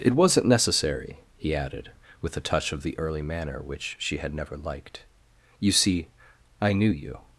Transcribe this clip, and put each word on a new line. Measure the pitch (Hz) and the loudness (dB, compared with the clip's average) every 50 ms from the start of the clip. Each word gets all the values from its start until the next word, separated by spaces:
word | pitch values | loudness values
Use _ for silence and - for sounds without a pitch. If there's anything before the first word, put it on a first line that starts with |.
| - | 4
"It | 123 123 | 4 6
wasn't | 143 180 180 - - - | 6 6 6 6 4 6
necessary," | 113 123 113 - - - - - 76 71 65 - - - - - _ _ | 6 6 6 6 2 2 2 0 0 -2 -2 -6 -10 -14 -18 -20 _ _
he | - - 78 78 | -6 -4 -2 -2
added, | 71 69 67 - - - - - - - - - - | -2 -4 -4 -8 -10 -12 -14 -20 -20 -20 -20 -14 -8
with | - 82 - | -8 -6 -6
a | - | -6
touch | - - - 78 - - 80 | -2 0 0 0 0 -2 -6
of | 73 | -4
the | 71 - - | -4 -6 -4
early | - 80 80 78 78 | -2 -4 -4 -4 -4
manner | 76 76 82 85 82 73 67 - | -4 -4 -4 -4 -4 -6 -6 -8
which | - 69 69 - - - - - | -8 -8 -10 -8 -8 -12 -10 -8
she | - - - | -6 -6 -6
had | 73 - 76 73 | -4 -6 -6 -6
never | 76 73 - 73 | -6 -8 -8 -10
liked; | 71 73 80 69 71 - - - - - _ _ _ _ _ _ _ _ _ _ _ | -10 -8 -8 -8 -8 -12 -16 -20 -20 -20 _ _ _ _ _ _ _ _ _ _ _
"you | 104 101 | 2 4
see, | 92 - - 101 90 85 80 - _ _ - - - _ _ _ _ _ | 4 4 4 4 2 0 -2 -6 _ _ -20 -20 -20 _ _ _ _ _
I | 104 104 101 | 0 0 2
knew | 98 107 | 4 4
you." | 110 90 71 - - 65 - - - _ | 2 2 0 -6 -12 -14 -14 -16 -20 _